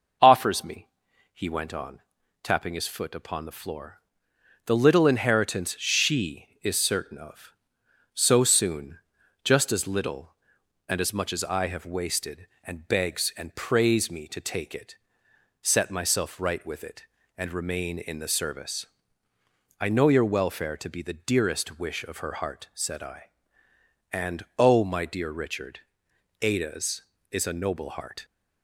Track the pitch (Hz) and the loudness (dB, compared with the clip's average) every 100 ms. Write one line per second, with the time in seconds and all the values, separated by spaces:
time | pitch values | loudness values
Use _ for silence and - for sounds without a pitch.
0 | _ _ 131 123 113 90 85 - _ _ | _ _ 10 10 4 -2 -6 -16 _ _
1 | _ _ _ _ 90 80 80 82 65 69 | _ _ _ _ -6 -4 -6 -8 -10 -14
2 | _ _ _ _ - 87 90 85 - - | _ _ _ _ -2 -2 -2 -6 -8 -8
3 | 82 82 - 80 80 - 92 76 73 - | -10 -10 -10 -10 -10 -12 -10 -10 -12 -20
4 | _ _ _ _ _ _ - 117 139 170 | _ _ _ _ _ _ 0 6 8 8
5 | 156 123 120 110 104 98 87 - - - | 6 4 2 2 2 -4 -6 -6 0 2
6 | - 147 87 69 - _ 104 - - 95 | 2 2 -2 -6 -20 _ -2 0 0 0
7 | - 71 76 - - _ _ _ _ _ | -4 -16 -16 -18 -20 _ _ _ _ _
8 | _ - - 123 127 - 95 76 71 82 | _ 0 6 6 6 4 2 -4 -10 -16
9 | _ _ _ _ - 135 - 101 - 98 | _ _ _ _ 2 4 4 0 0 -2
10 | 92 69 78 _ _ _ _ _ - 95 | -2 -8 -14 _ _ _ _ _ -6 -2
11 | 90 101 92 87 - 95 92 87 85 90 | 0 -2 -4 -4 -2 -2 -2 -4 -6 -6
12 | 87 - - 76 92 _ - 85 82 101 | -2 -4 -6 -14 -20 _ -12 -12 -2 0
13 | 90 - - - 82 - - 120 117 113 | 0 -2 -6 -6 -12 -12 0 4 4 4
14 | - 85 76 - - 95 76 - - - | 0 -6 -10 -10 -8 -8 -8 -14 -14 -20
15 | _ _ _ _ _ _ - 113 - 90 | _ _ _ _ _ _ 0 0 0 -2
16 | 87 - 80 - 90 87 80 76 78 - | 0 -2 -2 -2 -2 -2 -6 -12 -12 -16
17 | - _ _ - 90 87 87 90 87 85 | -20 _ _ -10 -6 -4 -4 -2 -4 -6
18 | - 78 78 - 80 67 69 - - _ | -8 -8 -4 -2 -2 -8 -8 -10 -10 _
19 | _ _ _ _ _ _ _ _ 101 113 | _ _ _ _ _ _ _ _ 0 4
20 | 147 131 113 101 92 - 78 78 85 87 | 6 6 4 2 0 -2 -6 -6 -8 -8
21 | 85 80 - 127 104 78 - 78 85 - | -8 -8 0 2 2 -2 -8 -8 -8 -6
22 | - 78 78 - 78 67 - - - 76 | -10 -10 -8 -6 -8 -8 -18 -8 -8 -6
23 | 71 71 - _ _ _ _ _ _ _ | -10 -14 -20 _ _ _ _ _ _ _
24 | _ 92 90 87 - - 127 120 98 90 | _ -4 -4 -6 -8 4 6 6 4 -2
25 | 85 92 80 78 73 - 69 - _ _ | -4 -4 -6 -6 -8 -8 -12 -16 _ _
26 | _ _ _ _ 110 101 78 78 - - | _ _ _ _ 0 0 -4 -6 -8 -8
27 | _ _ _ 95 92 85 98 82 73 - | _ _ _ -4 -4 -2 -4 -4 -8 -10
28 | - - - _ _ _ | -12 -16 -18 _ _ _